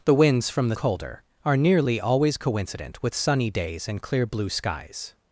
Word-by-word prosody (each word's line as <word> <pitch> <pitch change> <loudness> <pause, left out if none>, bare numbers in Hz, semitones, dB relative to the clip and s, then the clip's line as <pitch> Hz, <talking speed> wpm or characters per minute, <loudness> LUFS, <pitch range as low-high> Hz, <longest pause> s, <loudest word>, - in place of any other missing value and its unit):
The 150 - +7
winds 135 -5 +5
from 130 -4 0
the 110 - -1
colder, 110 - -4 0.2
are 145 -2 +3
nearly 140 - +4
always 135 +6 +2
coincident 105 -8 -5
with - - -2
sunny 130 -6 +1
days 80 -3 -5
and 100 -3 -6
clear 130 -3 -1
blue 105 -3 -5
skies." - - -5
125 Hz, 180 wpm, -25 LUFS, 110-145 Hz, 0.2 s, The